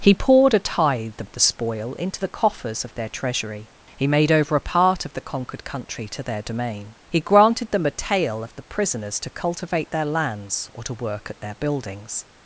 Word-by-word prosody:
He 200 0 +8
poured 265 +3 +7
a - - +5
tithe 125 - 0
of 105 - -12
the - - -12
spoil 115 +1 +3
into 180 +5 -5
the 190 - -4
coffers 125 - -1
of 125 - -14
their 115 -2 -5
treasury, 110 -4 -4 0.3
he 135 - 0
made 150 +2 +4
over 155 -1 +4
a 145 - +3
part 185 +1 +3
of - - -10
the - - -6
conquered 130 -2 -8
country 120 -4 -8
to - - -8
their 110 -4 -5
domain, 115 -2 -6
he 170 - +1
granted 215 +6 +6
them 200 -7 0
a 145 - +2
tale 155 - -1
of 115 - -13
the - - -14
prisoners 120 - -2
to - - -7
cultivate 170 -1 -3
their 155 -1 -1
lands 130 -11 -2
or 120 - -12
to 125 - -5
work 110 -2 -6
at - - -12
their 105 0 -9
buildings. 115 -6 -5
135 Hz, 205 wpm, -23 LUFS, 110-175 Hz, 0.3 s, He